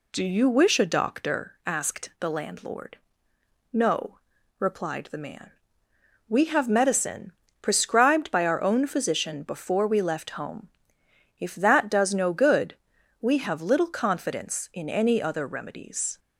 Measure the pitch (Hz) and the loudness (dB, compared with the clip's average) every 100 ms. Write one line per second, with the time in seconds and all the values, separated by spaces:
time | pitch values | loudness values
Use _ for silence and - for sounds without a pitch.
0 | _ - 185 190 262 240 392 - 185 160 | _ -4 -2 2 4 4 4 4 2 0
1 | - - 147 - - _ - 160 147 - | -2 -4 -6 -6 -8 _ -6 -4 -6 -8
2 | - _ 170 151 160 180 - - - - | -16 _ -4 -4 -6 -12 -10 -10 -12 -20
3 | _ _ _ _ _ _ _ 226 226 170 | _ _ _ _ _ _ _ 0 2 2
4 | - _ _ _ _ _ 190 185 165 139 | -4 _ _ _ _ _ -4 -2 -8 -8
5 | 139 151 147 - - _ _ _ _ _ | -10 -12 -12 -14 -20 _ _ _ _ _
6 | _ _ _ 226 311 302 240 214 254 - | _ _ _ 2 4 2 4 4 4 2
7 | - 87 185 _ _ _ - 202 - 226 | -2 -8 -16 _ _ _ -2 0 4 6
8 | 262 320 - 185 170 165 190 233 277 285 | 6 4 0 0 0 2 2 2 0 -2
9 | - 156 160 151 156 139 - 185 208 214 | -2 -2 -4 -8 -10 -12 -2 0 2 0
10 | 180 156 - - 151 - - _ _ _ | 0 -4 -8 -10 -10 -12 -18 _ _ _
11 | _ _ _ _ 175 175 202 277 208 208 | _ _ _ _ -10 0 4 4 4 0
12 | 190 196 180 170 285 185 90 - _ _ | 2 0 0 4 4 4 0 -10 _ _
13 | _ _ 233 285 220 160 165 285 339 - | _ _ 0 0 -2 -6 0 0 0 -2
14 | 220 180 - 117 98 - - 180 151 190 | -2 -2 -4 -8 -8 -10 -8 -10 -4 0
15 | 226 233 160 156 139 127 - - - - | 2 2 0 -6 -6 -8 -12 -16 -12 -8
16 | - - _ | -8 -10 _